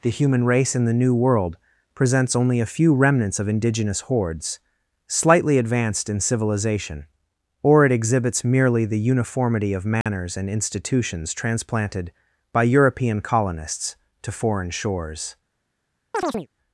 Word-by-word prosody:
The 120 - -1
human 130 0 +1
race 125 +1 +2
in 125 -1 +1
the 115 0 +1
New 125 +1 +3
World 115 -9 +1 0.4
presents 130 -1 +2
only 120 0 +2
a 115 - 0
few 160 +7 +3
remnants 130 -8 +2
of 105 - -3
indigenous 110 -2 -1
hordes, 90 - -3 0.5
slightly 160 -4 +4
advanced 115 -3 -1
in 105 -1 -3
civilization; 105 - -2 0.6
or 145 +1 +7
it 140 - +3
exhibits 125 +1 +1
merely 125 -2 +3
the 110 0 -3
uniformity 120 -3 0
of 95 0 -6
manners 105 -5 -3
and 95 +1 -6
institutions 105 -3 -3
transplanted 110 -5 -4 0.4
by 115 - +3
European 125 -3 +3
colonists 95 -9 -3 0.2
to - - -8
foreign 100 -6 -3
shores. 85 -4 -6
115 Hz, 130 wpm, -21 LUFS, 100-125 Hz, 0.6 s, or